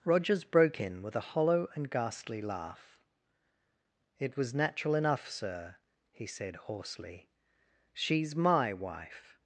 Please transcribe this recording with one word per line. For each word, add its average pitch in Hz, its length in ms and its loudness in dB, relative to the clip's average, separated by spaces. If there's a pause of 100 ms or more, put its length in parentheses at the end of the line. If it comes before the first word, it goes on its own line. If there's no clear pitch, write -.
Rogers 175 400 4
broke 165 360 6
in 92 220 -6
with 107 140 -8
a 117 40 2
hollow 165 560 2
and 147 140 -4
ghastly 117 520 -4
laugh. 95 580 -8 (1160)
"It 135 180 -4
was 123 180 -2
natural 151 420 0
enough, 151 340 2
sir," 90 460 -8 (360)
he - 140 -12
said 95 300 -10
hoarsely. 90 760 -12 (640)
"She's 156 420 -2
my 160 380 4
wife!" 87 720 -12